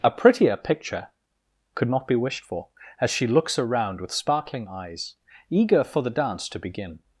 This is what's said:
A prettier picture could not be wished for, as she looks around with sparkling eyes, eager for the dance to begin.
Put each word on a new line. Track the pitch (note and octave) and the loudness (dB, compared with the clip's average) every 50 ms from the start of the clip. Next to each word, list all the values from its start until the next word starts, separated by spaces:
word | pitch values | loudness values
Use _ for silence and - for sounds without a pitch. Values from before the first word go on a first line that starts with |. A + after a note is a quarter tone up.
| - | 2
A | A#2+ | 2
prettier | - - - B3 A#3+ - G3 B2 G2+ | 0 8 8 8 8 8 4 4 4
picture | - - - D#3 D#3 - - - - - - _ _ _ _ _ _ _ _ _ _ _ _ _ | 0 -2 -2 -2 -2 -2 -8 -8 -8 -10 -12 _ _ _ _ _ _ _ _ _ _ _ _ _
could | - B2+ A#2+ | -4 -2 0
not | B2+ C3 C3 | 0 -2 0
be | - C3 | 0 0
wished | A#2 A#2+ C3 - - - | 0 0 -2 -6 -8 -10
for, | - F#2 E2+ - _ _ _ - - - _ | -10 -10 -10 -10 _ _ _ -20 -20 -6 _
as | B2 A#2 | -2 -2
she | - - C3 | 0 -2 0
looks | A2+ A#2 D#3+ D#3+ - - - | 4 2 2 2 2 -4 -2
around | B2+ A2+ B2 A#2+ A2 G2+ F#2+ F2+ | -2 -2 -2 -2 -2 -4 -6 -8
with | F2+ - | -8 -6
sparkling | - - - - D3 D3+ D3 - - B2+ A2 | -6 -4 -2 -2 -2 -2 -4 -8 -10 -10 -10
eyes, | F#2 F#2 F#2+ F#2 F2 E2+ - - - - _ _ _ - - _ _ | -10 -12 -12 -12 -12 -12 -12 -14 -14 -16 _ _ _ -20 -20 _ _
eager | D#3+ G3 A#3 G#3+ G#3 D#3 C3 | 2 2 4 6 4 4 4
for | - - D3+ | 2 -2 -2
the | B2+ B2 | -2 -2
dance | A2 - C#3+ A#2+ F#2+ - - - | -2 -2 -2 -2 -4 -6 -10 -10
to | - A2 | -10 -10
begin. | - F#2 F2+ - G2 F2 D#2+ D#2+ _ _ _ _ | -10 -8 -10 -10 -12 -12 -14 -18 _ _ _ _